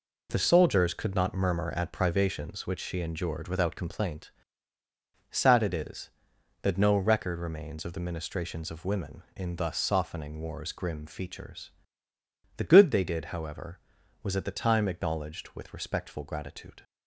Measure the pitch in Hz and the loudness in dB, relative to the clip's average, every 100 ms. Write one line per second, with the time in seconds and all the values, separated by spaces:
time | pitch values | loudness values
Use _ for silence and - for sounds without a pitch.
0 | _ _ - 101 - 175 180 98 87 - | _ _ -4 -2 6 6 6 6 2 0
1 | 101 92 90 95 92 87 82 - 85 - | -2 0 0 2 0 0 -2 -4 -4 0
2 | 90 98 98 - 76 - - 92 - 92 | 0 2 0 -2 -8 -8 -6 -6 -4 -4
3 | 82 80 87 78 82 90 85 - 87 - | -4 -2 -2 -4 -2 0 0 0 -6 -2
4 | 98 76 - _ _ _ _ _ _ _ | -4 -4 -14 _ _ _ _ _ _ _
5 | _ _ _ - 135 123 104 85 76 - | _ _ _ 2 6 6 4 0 -4 -10
6 | - _ _ _ _ _ 101 90 104 101 | -16 _ _ _ _ _ -2 4 4 4
7 | 95 107 90 85 85 80 76 76 87 87 | 4 2 0 -4 -4 -6 -8 -6 -6 -4
8 | 87 82 - 95 82 82 82 80 92 101 | -4 -4 -4 -4 -4 -6 -8 -6 -2 -2
9 | 71 82 - - 92 85 82 - - 98 | -4 -10 -16 -8 -6 -2 -2 -2 0 0
10 | 87 82 73 78 80 76 76 - 87 78 | 0 -6 -6 -6 -6 -6 -8 -6 -4 -4
11 | 76 - 92 - - - - _ _ _ | -8 -8 -8 -8 -12 -14 -18 _ _ _
12 | _ _ _ _ _ - 87 185 175 104 | _ _ _ _ _ -8 10 10 10 4
13 | 90 82 - 85 78 78 80 87 _ _ | 0 -2 -4 -6 -6 -8 -12 -14 _ _
14 | _ _ 101 95 92 - 117 110 104 85 | _ _ -2 -2 -2 -2 2 2 2 -2
15 | 85 80 76 78 - - - - - 90 | -2 -2 -6 -10 -12 -14 -12 -12 -4 -4
16 | - - 71 78 73 - - - _ _ | -4 -10 -6 -6 -8 -12 -18 -20 _ _